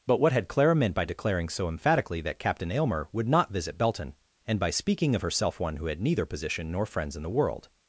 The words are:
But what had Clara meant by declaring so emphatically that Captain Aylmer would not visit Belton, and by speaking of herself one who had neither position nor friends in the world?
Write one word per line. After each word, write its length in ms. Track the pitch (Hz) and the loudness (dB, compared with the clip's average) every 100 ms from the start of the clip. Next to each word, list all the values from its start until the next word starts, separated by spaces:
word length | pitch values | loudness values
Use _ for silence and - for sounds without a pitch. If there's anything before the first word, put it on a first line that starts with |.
| - | 2
But 120 | 123 | 4
what 120 | 151 | 4
had 140 | 127 92 | 4 0
Clara 280 | - 147 | 4 4
meant 200 | 160 113 | 6 4
by 120 | 87 85 | 2 -2
declaring 440 | 85 110 92 82 | -2 0 0 -2
so 180 | - 90 | -2 -4
emphatically 540 | 82 147 160 - 85 | 0 2 2 0 -4
that 180 | 78 - | -4 -2
Captain 320 | 110 - 87 | -2 -2 -2
Aylmer 360 | 113 156 80 69 | 0 0 -2 -4
would 160 | 110 113 | -4 2
not 240 | 160 - | 2 2
visit 260 | 98 80 - | -4 -6 -2
Belton, 380 | 117 107 71 - _ _ - | -2 -2 -10 -12 _ _ -4
and 140 | 107 | 0
by 100 | 87 | 0
speaking 460 | - - 202 156 110 | 0 -2 0 2 2
of 60 | |
herself 380 | 87 - 92 - | 0 0 -2 -2
one 180 | 85 76 | -4 -2
who 80 | 80 | -4
had 140 | 78 | -2
neither 240 | 123 165 80 | 0 0 -2
position 460 | 73 78 - 80 | -4 -4 -4 -4
nor 140 | 90 107 | -4 -2
friends 300 | 95 76 73 | -4 -6 -6
in 60 | |
the 80 | 80 | -2
world? 400 | 120 113 57 - _ | 0 0 -2 -14 _